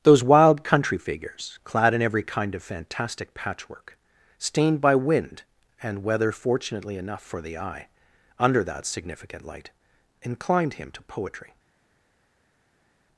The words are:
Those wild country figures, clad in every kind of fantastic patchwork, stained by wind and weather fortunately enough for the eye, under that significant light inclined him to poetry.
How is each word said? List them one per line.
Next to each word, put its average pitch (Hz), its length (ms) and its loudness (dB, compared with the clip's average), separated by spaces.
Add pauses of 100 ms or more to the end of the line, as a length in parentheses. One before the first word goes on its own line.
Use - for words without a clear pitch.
Those 143 200 10
wild 151 400 6
country 139 340 0
figures, - 640 -10
clad 113 300 2
in 117 80 0
every 110 220 0
kind 104 320 -4
of 92 80 -12
fantastic - 720 -10
patchwork, - 640 -12 (400)
stained 156 420 0
by 139 140 4
wind 131 480 0 (400)
and 101 200 -8
weather 110 280 0
fortunately 107 680 -4
enough 98 240 -10
for - 180 -12
the 80 200 -10
eye, 85 280 -12 (520)
under 123 240 2
that 73 240 -8
significant 85 580 -12
light - 240 -16 (540)
inclined 156 520 -2
him 71 160 -16
to - 120 -18
poetry. - 500 -10 (1600)